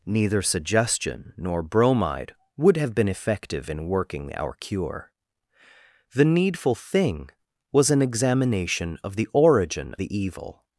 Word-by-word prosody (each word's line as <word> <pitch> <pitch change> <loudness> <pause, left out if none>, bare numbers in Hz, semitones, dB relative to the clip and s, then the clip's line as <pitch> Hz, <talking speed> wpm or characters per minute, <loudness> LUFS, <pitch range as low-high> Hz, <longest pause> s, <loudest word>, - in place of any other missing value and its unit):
Neither 105 0 +1
suggestion 100 +6 0
nor 85 0 -4
bromide 110 +6 +1 0.2
would 200 -2 +5
have 145 -8 -2
been 115 -3 +2
effective 95 -2 -4
in 80 +1 -7
working 85 -7 -4
our - - -6
cure. - - -7 1.0
The 145 +3 +5
needful 175 -4 +2
thing 95 - -2 0.4
was 140 +1 +5
an 145 -2 +4
examination 115 -10 0
of 100 0 -9
the 110 - -2
origin 145 - +4
the - - -7
evil. 95 -4 -7
110 Hz, 130 wpm, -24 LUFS, 90-130 Hz, 1.0 s, would